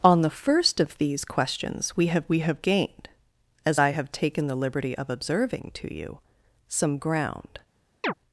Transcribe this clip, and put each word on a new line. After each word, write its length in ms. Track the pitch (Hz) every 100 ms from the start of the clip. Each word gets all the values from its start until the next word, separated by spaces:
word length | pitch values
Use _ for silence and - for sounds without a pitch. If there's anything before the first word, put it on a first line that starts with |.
On 180 | 185 175
the 100 | 156
first 480 | - - 311 339 -
of 180 | 156 -
these 260 | 147 143
questions 720 | - - 131 - - - -
we 120 | - 170
have 200 | 170 -
we 120 | 165
have 200 | 160 151
gained 480 | - 196 151 - - _ _ _ _ _
(as 140 | 156 151
I 140 | 143
have 240 | 151 135
taken 340 | - 156 151 147
the 80 | 131
liberty 400 | 135 139 131 -
of 140 | 135
observing 640 | 127 - 170 254 - -
to 200 | - -
you) 260 | 76 80 - _ _ _ _ _
some 260 | - 160 143
ground. 640 | 160 160 139 - - - _ _ _ _ - - _